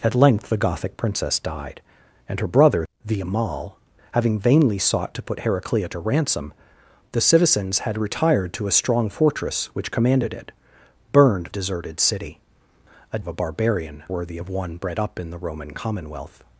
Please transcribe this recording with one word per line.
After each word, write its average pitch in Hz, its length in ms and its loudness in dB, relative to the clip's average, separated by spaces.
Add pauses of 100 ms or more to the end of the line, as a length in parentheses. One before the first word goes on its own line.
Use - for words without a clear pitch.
At 113 120 2
length 127 340 4
the 110 80 2
Gothic - 400 -2
princess - 420 -2
died, 76 420 -8 (460)
and - 120 -6
her - 80 -2
brother, 101 380 6 (200)
the 104 160 -2
Amal, 92 560 -4 (360)
having 113 260 2
vainly 123 400 4
sought - 340 0
to - 80 -8
put - 200 -6
Heraclea 95 480 0
to 87 100 -8
ransom 95 540 -2 (580)
(the 117 100 0
citizens 110 580 2
had 107 200 -4
retired 107 540 0
to 104 120 -6
a 98 60 -2
strong 117 380 2
fortress - 640 0
which - 180 -6
commanded 123 420 2
it), - 180 -14 (600)
burned 110 380 6
deserted 87 500 -6
city, 95 400 -2 (760)
a 110 60 -4
of 92 80 -8
a 85 60 -6
barbarian 82 760 -2
worthy 85 320 -6
of 85 100 -8
one 92 280 -4
bred 87 220 -6
up 107 200 -4
in 85 120 -8
the 87 80 -10
Roman 78 340 -8
Commonwealth. 76 720 -8 (140)